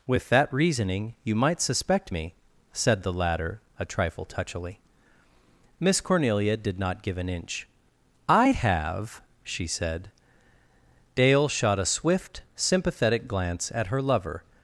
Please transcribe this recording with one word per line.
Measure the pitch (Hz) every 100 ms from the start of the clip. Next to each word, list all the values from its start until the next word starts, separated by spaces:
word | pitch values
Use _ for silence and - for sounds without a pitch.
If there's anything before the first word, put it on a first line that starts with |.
| -
"With | 127 -
that | 120 151
reasoning | 131 170 127 98 95 107 -
you | 113
might | 107 139 170
suspect | - 127 - 190 -
me!" | 85 80 _ _ _ _
said | - - 104
the | 95
latter | 90 85 82 85 104 _ -
a | 87
trifle | - 85 - 92
touchily. | - 90 87 87 95 _ _ _ _ _ _ _ _ _ _
Miss | 175 190
Cornelia | - 180 131 104 104
did | 110 107 92
not | 92 90
give | - 90
an | 90
inch. | 87 - - - _ _ _ _ _ -
"I | 185 262
have," | 262 117 85 78 92 113 - _ _
she | - - 85
said. | - 85 82 98 _ _ _ _ _ _ _ _ _ _
Dale | - 127 139 143
shot | - 110 98
a |
swift, | 92 - 156 185 - - - -
sympathetic | - 185 180 - 113 117 135
glance | 98 90 85 -
at | 117 98
her | 131
lover | 135 120 87 78 _ _